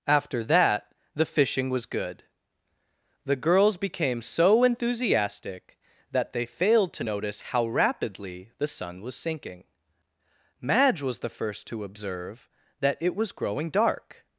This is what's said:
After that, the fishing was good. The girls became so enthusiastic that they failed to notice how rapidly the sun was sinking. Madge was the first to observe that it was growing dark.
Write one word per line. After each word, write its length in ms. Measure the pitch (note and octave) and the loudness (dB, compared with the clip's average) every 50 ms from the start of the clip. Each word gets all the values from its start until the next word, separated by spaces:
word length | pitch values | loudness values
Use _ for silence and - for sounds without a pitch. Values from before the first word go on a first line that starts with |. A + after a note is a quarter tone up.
| _ | _
After 360 | - D3 D3 - - - A#2+ A2+ | 2 2 2 2 0 -4 -4 0
that, 420 | A#2 D3+ F3+ E3+ B2+ G#2+ G2+ - _ _ _ _ _ _ | 2 4 4 4 4 2 0 -4 _ _ _ _ _ _
the 120 | C#3+ D#3 | -2 -2
fishing 440 | - - D#3 C#3 - - C3+ B2+ C3 | 0 4 2 2 2 2 -2 -2 0
was 160 | B2+ B2+ A2 | -2 -2 -4
good. 380 | _ - A2 F#2+ F2+ F2+ - _ _ _ _ _ _ _ _ _ _ _ _ _ _ _ _ _ _ _ _ _ | _ -4 -4 -4 -4 -8 -12 _ _ _ _ _ _ _ _ _ _ _ _ _ _ _ _ _ _ _ _ _
The 120 | C3+ C#3+ | -2 -2
girls 400 | C3 A#2 D#3+ F3+ F#3+ G3+ G#3+ G3 | 0 2 4 4 6 6 4 2
became 460 | - G3+ F#3+ - - E3 C3+ B2 A#2 | 0 -4 -6 -2 -2 -2 -2 0 -2
so 400 | A2+ - - - E3 F#3+ G#3+ A#3+ | -4 -4 0 4 6 6 6 6
enthusiastic 1120 | B3 B3 A#3+ - A#3+ A#3+ B3 A3 B3 A3 C#3+ A2 G#2 G2+ - - - G#2 F#2 F#2 _ - _ _ _ _ _ _ _ _ | 6 4 2 0 -2 -2 -2 -2 0 2 2 2 2 0 -4 -6 -8 -10 -10 -10 _ -20 _ _ _ _ _ _ _ _
that 220 | - B2+ A#2+ - | -2 -2 -2 -2
they 140 | - A#2+ A#2+ | -4 -6 -6
failed 460 | - - - F3 G#3 A3+ A3+ G3 E3+ - | -6 -2 0 2 4 4 4 2 0 -4
to 100 | - | -6
notice 400 | B2 A2+ G#2 G2+ G2+ G#2 G2+ - | -4 -4 -2 -2 -4 -4 -6 -6
how 260 | - - - B2 A#2+ | -8 -2 0 0 0
rapidly 840 | A2+ A2+ C#3+ F#3 A#3 C4 _ - A2 F#2+ - G2 F#2+ F2+ F2+ F#2+ A2+ _ _ | 2 0 0 0 0 0 _ -6 -6 -6 -8 -10 -10 -10 -10 -14 -16 _ _
the 80 | C#3+ | -4
sun 340 | D3+ - - F#2 F2 F2 F#2 | -4 -2 -6 -6 -8 -8 -8
was 160 | G2+ B2 B2+ | -8 -6 -6
sinking. 480 | - - E3 D#3+ D3+ - G2 F2+ F2+ - _ _ _ _ _ _ _ _ _ _ _ _ _ _ _ _ _ _ _ | -4 -4 -4 -6 -6 -10 -12 -12 -12 -18 _ _ _ _ _ _ _ _ _ _ _ _ _ _ _ _ _ _ _
Madge 400 | A#2+ B2+ E3 A#3 C#4 C4+ G#3 D3 | -2 0 2 4 4 2 2 0
was 200 | C#3 C3 A#2+ - | -2 -4 -4 -4
the 100 | - A#2 | -6 -8
first 360 | - - A#2 A2 G#2 - - - | -4 -4 -4 -2 -2 -4 -6 -6
to 160 | A#2+ A2 G#2 | -6 -8 -8
observe 640 | F#2+ G#2 G#2+ G#2 G2 F#2 F2+ F2+ F#2 A2+ A#2+ _ _ _ _ _ _ _ _ | -8 -8 -8 -6 -6 -6 -6 -8 -10 -12 -14 _ _ _ _ _ _ _ _
that 180 | C#3 C#3 C3+ - | 0 0 0 2
it 140 | E3 F3 - | -2 -2 0
was 180 | F#3+ A3 G3+ | 0 -4 -4
growing 380 | - - A#2+ G2+ G#2 B2+ D#3+ E3 | -4 -4 -4 -2 -2 -2 -4 -2
dark. 560 | - G3 A3+ G3+ - - _ _ - - _ _ _ | 0 2 2 2 0 -2 _ _ -20 -20 _ _ _